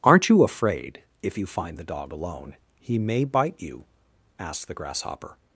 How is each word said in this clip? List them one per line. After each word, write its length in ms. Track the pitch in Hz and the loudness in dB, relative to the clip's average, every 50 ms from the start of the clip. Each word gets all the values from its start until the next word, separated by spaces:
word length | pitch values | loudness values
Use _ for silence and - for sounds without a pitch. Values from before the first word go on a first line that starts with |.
| - | 8
"Aren't 260 | 131 160 185 - - | 8 8 8 8 6
you 140 | 226 196 135 | 6 6 6
afraid, 600 | - - - 117 107 87 65 64 67 - - _ _ _ _ | 4 2 -2 -2 -2 -2 -2 -8 -14 -16 -20 _ _ _ _
if 160 | - 95 - | -8 -6 -4
you 80 | 107 98 | -4 -8
find 320 | 92 - - 87 80 80 | -6 -6 -8 -8 -8 -10
the 60 | - 80 | -12 -12
dog 280 | - 80 71 71 67 | -10 -10 -10 -10 -12
alone, 440 | - 76 80 90 80 67 69 71 69 _ _ _ _ _ | -10 -10 -8 -8 -10 -12 -14 -16 -20 _ _ _ _ _
he 180 | _ - 120 | _ -4 -2
may 260 | 113 110 110 113 123 139 | -2 0 0 0 0 0
bite 380 | 139 135 131 139 170 - - | 0 0 0 0 0 -4 -10
you?" 240 | - 73 62 62 - _ _ _ _ _ _ _ _ _ _ - | -14 -14 -14 -16 -18 _ _ _ _ _ _ _ _ _ _ -12
asked 280 | 98 80 73 - - | -12 -10 -10 -12 -12
the 60 | - - | -12 -12
Grasshopper. 640 | - 78 69 69 - - - - - - - - _ _ _ _ | -10 -10 -8 -8 -8 -8 -8 -10 -10 -14 -18 -18 _ _ _ _